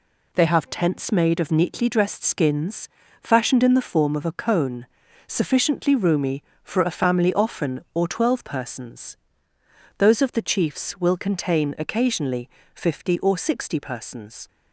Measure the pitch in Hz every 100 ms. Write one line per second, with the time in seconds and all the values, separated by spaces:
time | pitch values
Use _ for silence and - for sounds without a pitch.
0 | _ _ _ - 165 165 - - 175 -
1 | - 190 165 170 156 156 175 - 175 226
2 | 202 - - - 156 147 170 - - _
3 | _ _ - 226 220 254 254 254 - 170
4 | 147 147 165 - - 196 135 123 120 _
5 | _ _ - - - 254 - 285 - 269
6 | 180 151 135 139 _ _ - 190 170 -
7 | 185 180 175 - 220 - 135 127 - 165
8 | 170 - 233 254 - 135 120 - 120 117
9 | - - _ _ _ _ _ _ - _
10 | 202 226 262 233 - - 160 - - -
11 | 180 180 196 190 - 165 147 - 156 220
12 | 254 - 139 123 120 _ _ - 175 -
13 | - 175 190 185 - 233 - 151 - 120
14 | - 120 107 - - _ _